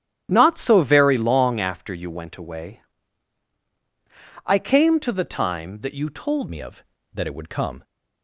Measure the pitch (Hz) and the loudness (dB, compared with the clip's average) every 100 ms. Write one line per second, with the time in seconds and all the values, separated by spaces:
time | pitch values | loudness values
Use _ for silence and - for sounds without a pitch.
0 | _ _ - 220 302 330 - 208 127 147 | _ _ 0 4 4 2 4 4 6 6
1 | 143 131 113 131 127 117 92 92 - 87 | 6 2 2 2 2 0 -4 -6 -10 -8
2 | 87 85 85 - 82 82 87 117 _ _ | -6 -8 -10 -12 -10 -10 -10 -16 _ _
3 | _ _ _ _ _ _ _ _ _ _ | _ _ _ _ _ _ _ _ _ _
4 | _ _ - - - 196 - 277 320 320 | _ _ -20 -16 0 0 4 4 4 2
5 | 247 185 - - 95 85 82 104 127 139 | 0 -4 -4 -2 -2 -2 -8 -8 -8 -6
6 | 147 - - 294 202 80 62 - _ _ | -6 -6 -4 -4 -4 -8 -10 -14 _ _
7 | _ - 82 73 80 - 95 64 _ _ | _ -8 -6 -8 -8 -6 -6 -8 _ _
8 | _ _ | _ _